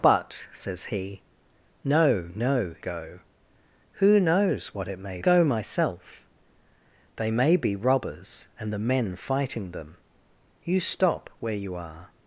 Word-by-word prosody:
But - - +3
says 95 -1 -3
he, 100 -3 -6 0.6
'No, 135 - +3
no, 115 -7 0
go; 85 +1 -8 0.8
who 205 +1 +7
knows 185 +2 +2
what 95 -1 -6
it 95 -2 -6
may 95 -2 -8
go 180 - +6
myself. 115 - -1 0.9
They 110 0 -1
may 130 +10 +5
be 100 - -1
robbers, 130 +6 -1
and 110 -1 -5
the 105 - -3
men 115 -4 0
fighting 120 -2 -3
them. 80 -1 -11 0.7
You 185 +2 +1
stop 185 0 +1
where 110 -2 -3
you 100 -3 -6
are. 80 -2 -11
110 Hz, 130 wpm, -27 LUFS, 95-140 Hz, 0.9 s, who